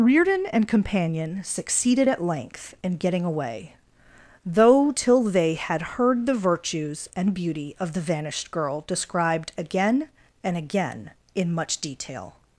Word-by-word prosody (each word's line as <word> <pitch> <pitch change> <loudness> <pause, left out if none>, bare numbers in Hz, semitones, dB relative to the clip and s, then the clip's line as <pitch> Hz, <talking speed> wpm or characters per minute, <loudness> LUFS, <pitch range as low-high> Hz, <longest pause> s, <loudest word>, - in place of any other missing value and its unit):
Reardon 350 +11 +5
and 225 -2 +3
companion 180 -5 0
succeeded 255 +8 +2
at 175 -10 +1
length 165 -6 -6
in 185 -1 -2
getting 180 +2 -1
away, 145 -9 -5 0.7
though 245 +10 +7
till 250 -1 +4
they 180 -6 +2
had 165 0 -3
heard 245 +5 +1
the 275 - +2
virtues 170 -7 -2
and 195 +2 +1
beauty 155 -5 -6
of 185 -4 -5
the 185 - -3
vanished 155 -3 -4
girl 150 -2 -4
described 170 -3 -1
again 200 - 0 0.3
and 185 -2 -2
again 165 - -4 0.3
in 180 -3 -1
much 165 -2 -2
detail. 140 -5 -9
180 Hz, 140 wpm, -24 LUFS, 160-225 Hz, 0.7 s, though